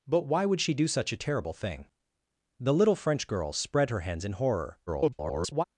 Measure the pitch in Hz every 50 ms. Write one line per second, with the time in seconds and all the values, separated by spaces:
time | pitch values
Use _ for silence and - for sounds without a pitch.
0 | _ 135 143 170 156 139 151 175 202 202 196 165 - - 147 127 156 160 - 135
1 | 113 - 117 - - 147 147 123 - 80 - - - 101 80 67 69 _ _ _
2 | _ _ _ _ _ _ _ _ _ _ _ _ 123 131 143 165 214 220 196 -
3 | - 160 151 131 - - 107 92 80 73 71 - - - - 143 143 - 117 104
4 | 82 92 87 82 92 104 98 - 131 131 113 87 76 - - _ _ 87 80 69
5 | 160 151 - - - - 69 160 175 - 151 147 175 _ _